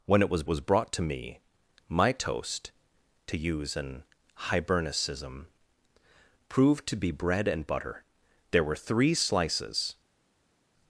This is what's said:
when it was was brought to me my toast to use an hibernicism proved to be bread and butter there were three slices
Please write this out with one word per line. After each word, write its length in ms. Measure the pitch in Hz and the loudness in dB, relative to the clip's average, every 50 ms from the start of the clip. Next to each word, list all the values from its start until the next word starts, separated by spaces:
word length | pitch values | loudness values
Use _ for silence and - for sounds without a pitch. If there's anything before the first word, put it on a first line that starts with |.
| _ | _
when 180 | - 101 101 101 | 4 4 4 6
it 60 | 90 | 4
was 140 | 92 85 73 | 2 -2 0
was 140 | - 85 71 | -2 -2 -2
brought 300 | 67 - 98 107 117 - | 2 4 4 4 4 0
to 80 | - - | -4 -4
me 380 | 87 78 69 64 60 62 - - _ _ _ _ _ _ _ _ _ _ | -2 -4 -4 -6 -8 -12 -14 -16 _ _ _ _ _ _ _ _ _ _
my 220 | 78 85 95 123 | 2 2 2 2
toast 640 | 135 - - - 60 58 - - - - - - _ _ _ _ _ _ _ _ _ _ _ | 2 -2 -4 -4 -4 -6 -6 -8 -10 -10 -12 -16 _ _ _ _ _ _ _ _ _ _ _
to 100 | - - | -8 -6
use 400 | 82 78 85 80 76 73 67 - | -4 -2 -2 -2 -2 -4 -6 -6
an 260 | 80 71 67 65 65 - _ _ _ _ _ _ - - - | -6 -6 -6 -10 -12 -14 _ _ _ _ _ _ -12 -6 -2
hibernicism 1000 | 90 87 80 - 92 87 80 73 - - - - 71 69 71 65 64 67 - - _ _ _ _ _ _ _ _ _ _ _ _ _ - _ _ _ _ _ _ | -2 -2 0 2 0 0 0 -2 -4 -4 -4 -6 -6 -10 -10 -12 -12 -14 -16 -18 _ _ _ _ _ _ _ _ _ _ _ _ _ -20 _ _ _ _ _ _
proved 380 | - 131 135 143 147 143 - | 4 6 6 6 6 2 -2
to 100 | - 131 | -6 -4
be 160 | 104 92 87 | -2 -2 -2
bread 340 | 76 - 87 87 90 98 107 | -2 0 0 0 0 2 2
and 180 | 107 80 80 76 | 0 0 -2 -2
butter 380 | - 76 69 - 64 - - _ _ _ _ _ _ _ _ _ _ | -2 -4 -4 -4 -8 -12 -14 _ _ _ _ _ _ _ _ _ _
there 140 | - 87 78 | 2 4 4
were 120 | 73 78 | 4 -2
three 380 | - - - 117 113 131 156 170 | -6 -2 0 2 4 4 4 4
slices 800 | - - - 107 92 85 76 - - - 53 53 - - - - _ _ _ _ _ _ _ _ _ _ _ _ _ _ _ _ _ _ | 0 0 0 2 2 2 0 -2 -6 -6 -6 -6 -6 -6 -6 -10 _ _ _ _ _ _ _ _ _ _ _ _ _ _ _ _ _ _